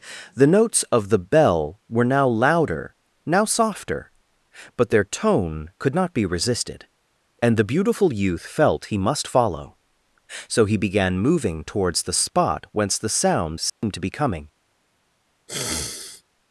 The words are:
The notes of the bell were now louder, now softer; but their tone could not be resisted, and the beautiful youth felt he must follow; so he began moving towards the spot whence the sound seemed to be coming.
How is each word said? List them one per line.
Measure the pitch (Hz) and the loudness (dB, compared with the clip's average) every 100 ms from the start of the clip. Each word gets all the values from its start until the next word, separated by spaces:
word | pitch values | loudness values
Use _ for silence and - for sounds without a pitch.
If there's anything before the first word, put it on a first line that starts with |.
| - - - | -18 -18 -14
The | 113 143 | 4 6
notes | 196 226 - - | 6 4 0 0
of | 120 101 | 0 2
the | 107 | 0
bell | 90 156 135 82 76 92 _ | 4 4 6 4 -2 -8 _
were | 113 | 0
now | 120 139 135 | 2 2 2
louder, | 110 131 170 147 78 64 _ _ _ | 2 2 2 0 -4 -8 _ _ _
now | - 180 | -2 0
softer; | 214 - 220 185 - 71 - _ _ _ _ - - - | 2 0 0 -2 -6 -8 -8 _ _ _ _ -20 -14 -2
but | 120 | 2
their | 110 | 2
tone | 98 - 220 170 85 78 82 _ | 0 -2 2 2 0 -4 -10 _
could | 135 | -2
not | 156 180 | 0 -2
be | 135 | -2
resisted, | 95 87 104 120 - 71 - _ _ _ _ _ | -2 -2 -2 -2 -6 -12 -20 _ _ _ _ _
and | 120 110 | 2 2
the | |
beautiful | 104 151 202 226 185 | 2 2 0 2 0
youth | 104 98 85 | 2 -2 -2
felt | - - 139 78 | -6 2 2 2
he | - 104 | -2 -2
must | 98 151 - | 0 -2 0
follow; | 131 117 76 71 _ _ _ _ _ _ - - | 2 2 -4 -12 _ _ _ _ _ _ -18 -4
so | - | 0
he | 104 107 | 2 2
began | 101 101 92 92 | 0 0 0 0
moving | 117 175 110 80 | 0 0 -2 -6
towards | 78 107 90 85 | -6 -2 -2 -2
the | - | -4
spot | - - 180 151 76 - | -4 -2 -2 0 -4 -4
whence | - 104 - | -4 -2 -2
the | 107 | -4
sound | - 190 151 80 80 | -2 0 0 -2 -4
seemed | - _ 110 | -8 _ -6
to | 90 | -4
be | 92 | -8
coming. | - 143 82 76 _ _ _ _ _ _ _ _ _ _ - 131 78 73 - - - _ _ _ | -4 -4 -4 -12 _ _ _ _ _ _ _ _ _ _ -8 -6 -6 -8 -12 -18 -20 _ _ _